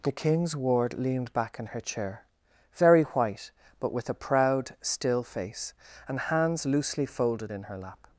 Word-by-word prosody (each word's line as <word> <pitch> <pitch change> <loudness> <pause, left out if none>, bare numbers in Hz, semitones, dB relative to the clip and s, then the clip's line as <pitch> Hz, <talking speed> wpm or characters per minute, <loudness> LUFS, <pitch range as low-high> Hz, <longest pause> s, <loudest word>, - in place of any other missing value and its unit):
The 140 - +1
King's 160 +2 +1
ward 125 -3 +1
leaned 130 -1 -3
back 115 0 -3
in 115 - -7
her 115 +1 -8
chair, 100 -3 -6 0.5
very 170 -2 +8
white, 120 -7 -2 0.3
but - - -2
with - - -5
a - - 0
proud, 135 -1 +2
still 125 -2 0
face, - - -7 0.3
and 135 0 -4
hands 160 +1 +1
loosely 140 0 0
folded 115 -3 -2
in 100 -2 -8
her 100 -1 -11
lap. 95 0 -14
130 Hz, 170 wpm, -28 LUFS, 115-145 Hz, 0.5 s, very